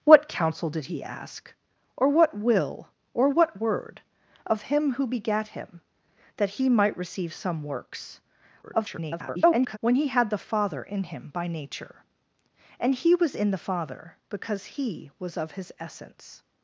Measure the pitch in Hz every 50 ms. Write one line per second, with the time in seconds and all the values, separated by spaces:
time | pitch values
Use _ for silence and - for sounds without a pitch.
0 | _ 294 311 294 - - - - 175 160 156 - - 156 147 156 135 135 180 139
1 | - - 120 127 - - - - _ - - _ _ _ _ _ _ _ _ -
2 | 262 285 277 320 339 - - 208 208 240 226 190 151 135 143 - - _ _ _
3 | _ _ _ - 254 285 269 311 339 - - 190 220 226 196 - - - - -
4 | _ _ _ _ _ _ _ _ _ - 220 202 - - 285 294 302 285 240 269
5 | 277 226 254 233 202 226 208 214 220 - - - 113 - - 170 _ _ _ _
6 | _ _ _ _ _ _ _ - 208 190 - - 262 262 247 220 202 214 - -
7 | 180 - - 202 175 165 - - - 190 165 156 147 147 143 - - _ - -
8 | - - - - _ _ _ _ _ _ _ _ - - - - 208 - - -
9 | 165 156 160 170 - - - 185 - 339 311 269 262 - - - - 233 247 262
10 | 302 269 240 247 240 208 214 196 - - 226 214 208 190 156 131 - - 208 196
11 | 185 - 160 127 - 147 - 180 175 175 170 160 143 139 - - - - - -
12 | _ _ _ _ _ _ _ _ _ _ _ _ _ - - _ - 262 269 -
13 | - 330 349 349 359 277 - - 208 208 196 170 - - 185 175 160 139 131 -
14 | - 165 - _ _ _ - 165 - - 214 196 - - - - 277 240 165 -
15 | - 143 _ _ 185 175 165 180 156 160 - 190 185 - - - 165 165 - -
16 | - - - - - - - - _ _ _ _